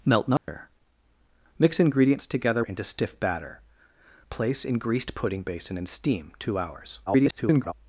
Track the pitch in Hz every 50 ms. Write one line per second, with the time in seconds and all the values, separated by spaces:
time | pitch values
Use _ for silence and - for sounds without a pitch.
0 | _ 147 120 107 - - 123 - _ - 76 - - _ _ _ _ _ _ _
1 | _ _ _ _ _ _ _ _ _ _ _ - 151 165 - - 180 156 131 135
2 | 131 135 139 - - - - 127 120 120 113 120 117 - 95 - 101 - - -
3 | 113 - - _ - 95 87 80 76 67 - - - _ _ _ _ _ _ _
4 | _ - - - _ _ - - 117 117 135 - - 135 123 117 110 113 117 127
5 | - - - - - 101 98 95 90 92 90 85 - - 95 90 90 - - -
6 | - 147 120 87 73 76 - - - 120 101 92 90 82 71 - - - - -
7 | - 92 101 135 135 139 - - - 208 160 139 - - - - -